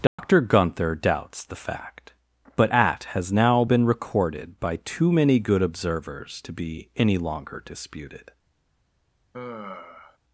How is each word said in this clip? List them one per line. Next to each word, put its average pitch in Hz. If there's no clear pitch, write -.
Doctor -
Gunther 90
doubts -
the -
fact, -
but 113
at 113
has 92
now 120
been 120
recorded 87
by 85
too 170
many 147
good 101
observers 80
to -
be 82
any 104
longer 78
disputed. -